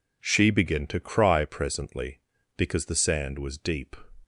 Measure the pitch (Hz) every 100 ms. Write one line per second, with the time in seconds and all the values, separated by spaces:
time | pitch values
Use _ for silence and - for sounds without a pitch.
0 | _ _ - - 107 104 85 76 73 90
1 | - - 101 80 76 - 71 - 69 65
2 | 64 - _ _ _ - 87 87 - 82
3 | - 78 69 69 71 73 92 76 64 -
4 | - -